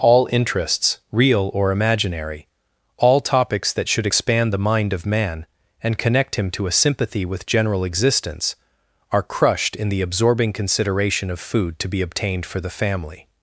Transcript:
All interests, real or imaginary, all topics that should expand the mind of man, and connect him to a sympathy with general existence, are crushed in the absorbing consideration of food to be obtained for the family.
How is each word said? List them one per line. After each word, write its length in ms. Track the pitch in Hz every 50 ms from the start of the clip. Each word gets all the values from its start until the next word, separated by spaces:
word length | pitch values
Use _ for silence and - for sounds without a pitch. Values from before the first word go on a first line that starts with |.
| -
All 240 | 120 120 127 127 -
interests, 640 | 120 120 123 - - 98 82 - - - - - - _ _ _
real 400 | - 110 131 135 120 101 98 98 -
or 180 | 101 98 95
imaginary, 760 | 95 101 107 113 113 104 - 95 87 80 78 78 78 76 - _ _ _ _ _ _ _ _ _ _
all 240 | _ 123 123 131 143
topics 500 | - - - 131 127 - 110 98 - -
that 160 | - - -
should 200 | - - - 104
expand 480 | 101 - - - - 117 117 117 113
the 40 | 101
mind 360 | 98 98 104 110 110 107 101
of 120 | 95 87 -
man, 400 | 101 104 110 107 90 82 82 80 _ _ _ _ _ _ _
and 160 | - 117 110 -
connect 380 | - 120 117 135 135 _ -
him 140 | - 98 92
to 160 | - - 98
a 40 | 90
sympathy 540 | - - - 151 135 - 120 - - 107 92
with 200 | 87 95 90 -
general 360 | - - 113 110 110 104 95
existence, 720 | 92 92 85 87 110 135 135 - - - 78 80 - - - _ _ _ _ _ _ _ _ _ _ _
are 120 | - 104
crushed 520 | 95 _ - - 156 127 113 - - - -
in 140 | - 107 104
the 120 | 98 95
absorbing 520 | 92 87 87 92 113 117 120 113 117 110
consideration 760 | 101 - 101 92 - - 107 98 95 98 101 101 - - 101 92
of 100 | 87 -
food 400 | - - - 117 95 85 82 _
to 80 | - 92
be 120 | 90 95
obtained 460 | 92 85 - - - 101 92 92 87
for 140 | - - 95
the 80 | 82 90
family. 580 | - - 110 101 98 92 80 76 80 - - _ _ _